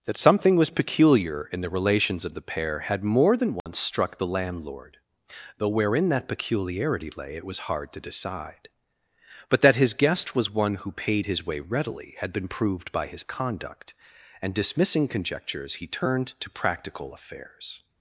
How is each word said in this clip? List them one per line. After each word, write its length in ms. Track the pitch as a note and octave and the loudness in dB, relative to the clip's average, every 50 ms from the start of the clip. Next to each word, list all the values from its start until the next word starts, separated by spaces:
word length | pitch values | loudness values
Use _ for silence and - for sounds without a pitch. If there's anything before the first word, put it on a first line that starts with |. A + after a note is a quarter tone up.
| _ | _
That 120 | - A2+ | -6 -4
something 380 | - - D3+ F#3+ G3 - F#3+ F#3+ | 6 6 6 6 8 4 4 6
was 160 | E3+ D#3+ - | 6 4 4
peculiar 760 | - - C#3 - - - D#3 D#3 C#3 A2 F2 E2 D2 D2 D2+ - | 2 -2 -2 -2 4 6 8 8 8 6 4 0 -6 -6 -6 -6
in 100 | - F2+ | -6 -4
the 80 | F2+ F2 | -4 -2
relations 560 | F2+ F#2 F#2 G2+ G2+ G#2+ - - G2 E2+ - | -2 2 2 4 4 4 2 0 -2 -4 -4
of 80 | E2+ D#2 | -6 -6
the 80 | F2 | -8
pair 380 | - - - E2 D#2+ D#2+ D2+ D2+ | -10 -6 -6 -4 -2 -2 -4 -4
had 240 | - - G#2 F#2 G2 | -2 -4 -4 -2 0
more 340 | G#2+ A2 B2 D3 F#3+ A#3+ | 2 4 6 6 6 4
than 160 | A#3 B3+ G#3 A#2 | 2 0 -2 -2
once 240 | F2+ _ - E2 | -6 _ -4 -2
struck 420 | - - - - - F#2+ - - | 0 0 0 2 0 -2 -2 -2
the 100 | - F#2+ | -4 -4
landlord, 720 | F2 F#2 F#2+ F#2 F#2 F2+ F2 D2+ D2 C#2 C2+ B1 - _ _ _ _ _ _ _ _ - - - - - | -2 -2 -2 -2 -2 -4 -6 -8 -10 -10 -12 -14 -18 _ _ _ _ _ _ _ _ -20 -20 -20 -20 -6
though 120 | _ G#2+ G#2 | _ -2 0
wherein 380 | G#2+ A2 G#2+ G#2 A2 C#3+ F#3+ | 2 2 2 2 2 2 2
that 220 | F3+ C#3+ B2+ - - | 2 0 0 -2 -4
peculiarity 800 | G#2 - - - A#2 G#2 F#2+ F2+ F2+ F#2 B2 D#3 B2+ G2+ E2 D2+ D2+ | -6 -6 -2 -2 0 0 0 -2 -2 -2 -2 -2 -2 -4 -4 -8 -10
lay 180 | - C#2 C#2 D2 | -10 -10 -10 -10
it 80 | E2 F2+ | -10 -6
was 240 | F#2+ F2+ - - | -4 -4 -4 -2
hard 240 | - D#2+ D2+ C#2+ C#2+ - | -2 -4 -4 -4 -8 -12
to 80 | D#2+ | -12
decide. 680 | - - - - - G2 F#2+ E2+ D2+ D#2 - _ _ - _ _ _ _ _ _ _ _ _ _ _ _ - - - _ | -8 -4 -4 -2 -2 -4 -6 -6 -10 -12 -14 _ _ -20 _ _ _ _ _ _ _ _ _ _ _ _ -20 -20 0 _
But 120 | C#3 - | 2 8
that 140 | - C#3 B2 | 8 6 8
his 180 | B2 C#3 A#2 - | 8 4 4 6
guest 440 | - C#3+ D3 F3 - - - - | 4 4 4 4 2 0 0 0
was 120 | C3 A2 G2 | 0 0 0
one 260 | G#2 G#2+ G#2+ G#2 G2+ | 0 0 0 0 0
who 180 | F#2 - G2+ F2+ | -4 -6 -10 -10
paid 340 | - - - G#2+ G#2 G2 | -6 -2 0 0 0 0
his 220 | G2+ F#2 E2 D#2+ | -2 -4 -2 -2
way 140 | E2+ D#2 D2 | -4 -6 -6
readily 540 | D2 E2+ A2 C#3 D#3 - - C#2+ C#2 - - - | -6 -4 -4 -4 -4 -4 -8 -10 -12 -16 -10 -8
had 120 | - F#2 | -8 -6
been 160 | E2+ G#2+ F#2 | -4 -6 -6
proved 460 | F2+ - - A2+ G#2 F#2+ F2+ - - - | -6 -4 0 0 0 0 -2 -6 -4 -4
by 140 | E2 D#2 | -4 -4
his 160 | - - - - | -4 -6 -8 -8
conduct, 720 | - - - C3 B2+ A2 E2 - - D#2+ _ - - - _ _ - _ - - - - - | -8 -6 -4 -4 -4 -4 -6 -8 -12 -14 _ -20 -20 -20 _ _ -20 _ -20 -20 -20 -14 -6
and 140 | - F#2 F#2 | -6 -2 0
dismissing 540 | G#2+ G2+ - - D3 F#3 F#3+ - D#3+ D3 | 2 0 2 2 2 2 4 4 2 0
conjectures, 680 | B2 - F#2+ F2 - D2+ C#2 _ - - C#2+ C#2 C#2+ - | 0 -2 -4 -4 -4 -6 -8 _ -10 -8 -8 -6 -6 -6
he 120 | - F2 | -8 -6
turned 460 | - - - - C3 C3 B2+ B2+ - - _ | -8 -6 -4 -2 0 0 -2 -2 -4 -6 _
to 80 | - - | -12 -12
practical 640 | _ - - G2 E2+ - - F#2+ _ - - C2+ C#2 | _ -4 -2 -2 -2 -4 -8 -10 _ -8 -10 -10 -12
affairs. 680 | - - - C#2 C2+ B1+ - _ _ - - - - _ _ _ _ | -16 -18 -18 -16 -16 -16 -18 _ _ -10 -10 -10 -12 _ _ _ _